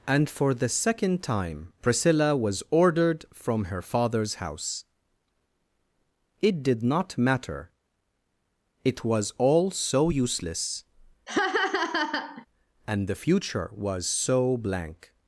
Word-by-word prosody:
And 145 Hz, +2 st, +3 dB
for 140 Hz, -2 st, +1 dB
the 125 Hz, 0 st, -1 dB
second 200 Hz, -, +1 dB
time 90 Hz, -, -5 dB
Priscilla 150 Hz, +5 st, +4 dB
was 105 Hz, -7 st, -1 dB
ordered 170 Hz, -1 st, +4 dB
from 110 Hz, -3 st, -3 dB
her 90 Hz, 0 st, -6 dB
father's 115 Hz, -1 st, -1 dB
house. -, -, -6 dB, 1.6 s
It 190 Hz, -8 st, +2 dB
did 130 Hz, -4 st, +1 dB
not 165 Hz, +10 st, 0 dB
matter. 130 Hz, +1 st, -1 dB, 1.1 s
It 130 Hz, -2 st, -1 dB
was 110 Hz, -3 st, 0 dB
all 155 Hz, +9 st, +4 dB
so 160 Hz, -5 st, +2 dB
useless, 130 Hz, -7 st, -1 dB, 2.0 s
and 100 Hz, -3 st, -2 dB
the -, -, -2 dB
future 180 Hz, +6 st, 0 dB
was 95 Hz, -4 st, -4 dB
so 130 Hz, +5 st, +2 dB
blank. 90 Hz, -7 st, -7 dB
125 Hz, 105 wpm, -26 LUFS, 105-155 Hz, 2.0 s, Priscilla